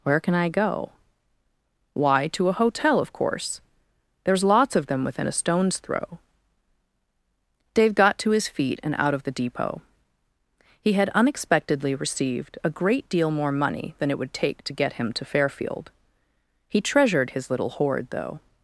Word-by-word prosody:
"Where 145 +2 +3
can 180 +3 -1
I 175 -1 +2
go?" 200 +4 -1 1.0
"Why, 140 0 +3
to 185 +2 0
a 190 - +1
hotel, 235 +7 +3
of - - -4
course. - - -3 0.6
There's 190 +1 +2
lots 215 +6 +5
of 170 -7 +2
them 135 -1 -2
within - - -3
a - - -2
stone's 180 +2 +1
throw." 170 - -7 1.5
Dave 220 -1 +5
got 200 0 +6
to 220 - +1
his 215 -1 +2
feet 135 -4 -3
and 150 -1 -3
out 145 - +1
of 140 -1 -3
the 140 - -4
depot. 125 -2 -5 1.0
He 215 - +2
had 200 -1 +3
unexpectedly 155 - +2
received 135 -2 -4
a 170 - +1
great 190 - 0
deal 165 -4 +1
more 150 -2 -1
money 140 +2 -2
than 150 - 0
it 140 - -1
would 130 0 -7
take - - -3
to 145 - -6
get 140 0 -1
him 115 -2 -4
to 135 - -5
Fairfield. 140 0 -2 0.8
He 210 - +1
treasured 205 - +3
his 135 -1 -7
little 125 - -2
hoard, 135 -3 -2
though. - - -7
155 Hz, 165 wpm, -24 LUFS, 140-200 Hz, 1.5 s, got